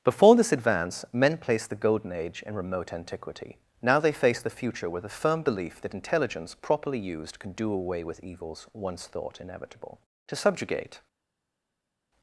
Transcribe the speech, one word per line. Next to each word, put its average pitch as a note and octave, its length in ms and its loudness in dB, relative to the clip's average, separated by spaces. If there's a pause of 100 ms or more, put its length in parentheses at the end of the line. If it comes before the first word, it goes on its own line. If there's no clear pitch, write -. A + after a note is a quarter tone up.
Before G3+ 320 10
this A#3 160 4
advance G2+ 600 0
men C#3 240 4
placed A2+ 320 -2
the A2 60 -6
golden G#2+ 360 0
age F2 360 -6
in G#2 80 -8
remote F#2 360 -6
antiquity. - 680 -12 (240)
Now C3 160 6
they D3+ 120 4
face B2 300 2
the - 80 -6
future G#2+ 400 -6
with F2+ 160 -6
a G2+ 40 -10
firm D#3 340 0
belief F#2+ 380 -4
that - 120 -8
intelligence G#2 680 -2
properly D3 380 0
used E2+ 400 -8
can G2 140 -12
do G#2+ 200 -2
away F2+ 320 -4
with E2 200 -8
evils E2 500 -12
once F#2 320 -8
thought - 340 -10
inevitable. - 600 -14 (300)
To - 60 -6
subjugate - 680 -2 (1200)